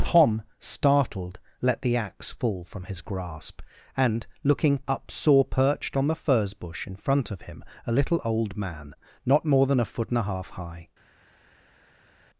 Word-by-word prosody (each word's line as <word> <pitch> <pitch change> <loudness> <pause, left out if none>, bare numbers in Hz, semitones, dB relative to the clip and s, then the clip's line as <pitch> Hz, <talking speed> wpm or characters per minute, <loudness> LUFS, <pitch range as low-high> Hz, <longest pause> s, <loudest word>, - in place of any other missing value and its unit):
Tom, 145 -11 +5 0.2
startled, 115 -11 +2 0.2
let 125 0 +1
the 120 -2 +2
axe 110 -5 -1
fall 100 -8 -3
from 90 +2 -10
his 95 -4 -5
grasp, 90 -4 -6 0.3
and, 115 -4 +1 0.2
looking 145 -1 +3
up, 135 - -3
saw 135 -3 +5
perched 135 +2 +1
on 135 +1 +2
the 160 +1 0
furze 115 -11 +2
bush 90 -4 -7
in 95 -2 -10
front 135 +4 0
of 100 - -7
him - - -13 0.2
a 115 - 0
little 140 +6 +2
old 110 -3 -1
man, 80 -8 -6 0.3
not 145 +5 +4
more 135 -3 +5
than 135 -1 +2
a 120 - +2
foot 115 +2 -5
and 120 - +1
a 120 - +1
half 95 -2 -5
high. 85 -2 -11
115 Hz, 170 wpm, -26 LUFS, 95-135 Hz, 0.3 s, Tom